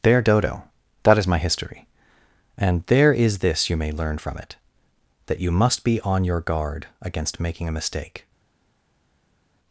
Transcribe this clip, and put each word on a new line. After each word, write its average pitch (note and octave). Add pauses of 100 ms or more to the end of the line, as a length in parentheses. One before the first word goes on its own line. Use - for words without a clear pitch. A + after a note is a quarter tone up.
There, A#2+
Dodo, G#2+ (400)
that G#2+
is F#2
my F2
history, - (680)
and F2+
there C#3
is A2+
this F2
you E2+
may D#2
learn D#2
from -
it, - (680)
that F2
you F2
must G#2+
be A#2
on F#2+
your F2
guard D2+ (140)
against D#2
making E2+
a D#2+
mistake. - (1500)